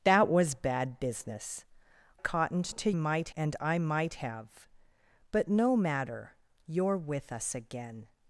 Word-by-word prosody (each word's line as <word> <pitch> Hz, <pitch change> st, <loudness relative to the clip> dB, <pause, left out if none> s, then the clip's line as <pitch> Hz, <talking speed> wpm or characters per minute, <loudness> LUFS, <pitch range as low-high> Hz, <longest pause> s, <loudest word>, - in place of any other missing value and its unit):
"That 200 Hz, +2 st, +8 dB
was 170 Hz, -4 st, +5 dB
bad 130 Hz, -1 st, -2 dB
business. 115 Hz, -4 st, -6 dB, 0.5 s
cottoned 170 Hz, +1 st, 0 dB
to 215 Hz, -, +2 dB
might 160 Hz, 0 st, 0 dB
and 155 Hz, -1 st, -2 dB
I 160 Hz, +3 st, +1 dB
might 160 Hz, 0 st, 0 dB
have 115 Hz, -5 st, -10 dB, 0.6 s
But 215 Hz, -, +2 dB
no 230 Hz, +5 st, +5 dB
matter. 135 Hz, -, -1 dB, 0.3 s
You're 185 Hz, +4 st, +1 dB
with 145 Hz, -5 st, -6 dB
us 115 Hz, +2 st, -3 dB
again." 115 Hz, -2 st, -11 dB
150 Hz, 130 wpm, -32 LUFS, 125-175 Hz, 0.6 s, That